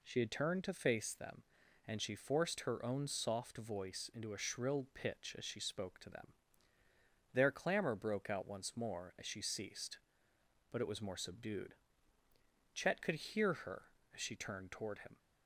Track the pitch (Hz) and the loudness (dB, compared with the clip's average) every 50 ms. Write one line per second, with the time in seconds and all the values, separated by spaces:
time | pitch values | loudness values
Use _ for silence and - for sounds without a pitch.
0 | _ - - 123 120 110 - - 143 160 180 190 170 - 175 - - 143 117 110 | _ 2 2 2 2 2 0 0 2 2 2 0 0 -2 -6 2 4 4 4 4
1 | - - - - - 110 - - - _ _ - - - - - _ - 110 104 | 0 -4 -6 -6 -8 -10 -10 -14 -20 _ _ -20 -20 -20 -20 -16 _ -6 -2 -2
2 | - - 104 - - - 135 156 170 - - - - 131 117 - - 120 127 139 | -2 -2 -4 -6 0 2 4 4 4 2 0 -2 0 0 0 0 0 0 0 0
3 | 143 143 - - - 120 113 117 117 - - - 110 110 107 98 95 95 92 - | 0 -2 -2 0 2 2 2 2 0 -4 -10 -8 -4 -2 -2 -2 -2 -4 -4 -6
4 | - - - 120 110 110 101 98 - - - - 120 131 143 143 127 - _ - | -8 -6 -6 -6 -4 -4 -2 -2 -2 -2 0 2 2 2 2 2 0 -4 _ -2
5 | - 110 - - - - - - 104 - - 104 - - - - 95 92 - - | -2 -2 -2 -2 -10 -10 -8 -6 -8 -8 -6 -4 -4 -4 -2 -2 -4 -4 -6 -12
6 | - - - - - - - _ _ _ _ _ - _ _ _ _ _ _ _ | -16 -12 -12 -12 -14 -14 -20 _ _ _ _ _ -20 _ _ _ _ _ _ _
7 | _ _ _ _ _ _ - 123 135 143 - - - 165 190 208 190 143 110 95 | _ _ _ _ _ _ 8 8 8 8 8 4 2 4 4 4 4 4 2 2
8 | - 110 104 98 - - 104 95 - - 101 95 95 - - 117 117 110 92 87 | 2 0 0 2 2 0 0 0 0 -4 -6 -6 -6 -6 -4 -2 -2 -2 -2 -4
9 | 90 90 - - - - - 110 98 - - - 101 101 - - - - - - | -6 -8 -12 -10 -8 -8 -6 -4 -4 -2 -2 -2 -4 -6 -6 -8 -8 -8 -8 -14
10 | _ _ _ _ _ _ _ _ _ _ _ _ _ _ - 117 120 80 104 98 | _ _ _ _ _ _ _ _ _ _ _ _ _ _ 0 0 0 0 0 -2
11 | 110 98 90 - - - 87 117 117 110 104 92 - - - _ _ _ _ _ | -2 -4 -4 -4 -6 -6 -6 -6 -4 -4 -2 -2 -4 -6 -12 _ _ _ _ _
12 | _ _ _ _ _ _ _ _ _ _ _ _ _ _ _ - - 185 - - | _ _ _ _ _ _ _ _ _ _ _ _ _ _ _ 4 4 4 4 4
13 | - - 165 151 - - - 214 214 196 160 - - 92 95 - - - - _ | 0 0 0 0 -4 -2 2 4 4 4 4 2 -2 -6 -6 -6 -8 -16 -20 _
14 | _ _ - - - - - - - - 104 95 95 90 - - 110 107 101 - | _ _ -8 -6 -4 -4 -4 -4 -4 -4 -4 -6 -6 -10 -6 -4 -4 -4 -4 -6
15 | - - - _ _ _ _ _ _ | -8 -16 -16 _ _ _ _ _ _